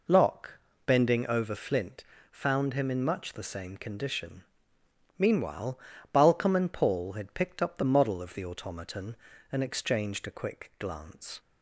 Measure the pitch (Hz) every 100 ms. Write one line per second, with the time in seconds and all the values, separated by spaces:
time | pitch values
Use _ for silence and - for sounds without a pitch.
0 | - 185 131 - - - _ _ - 127
1 | 120 120 120 117 107 104 - 135 90 -
2 | - - _ - 139 135 139 127 135 127
3 | 131 190 - - - 101 92 95 113 101
4 | 135 - 87 90 _ _ _ _ _ _
5 | _ _ 202 208 85 78 113 127 - -
6 | - - 156 170 190 185 180 - 127 90
7 | 92 101 101 - 185 - 175 - 135 139
8 | 123 90 90 - 90 87 98 85 85 101
9 | 98 113 - - _ 131 131 - - 117
10 | 104 98 - - 104 - - _ 95 78
11 | 78 - - - _ _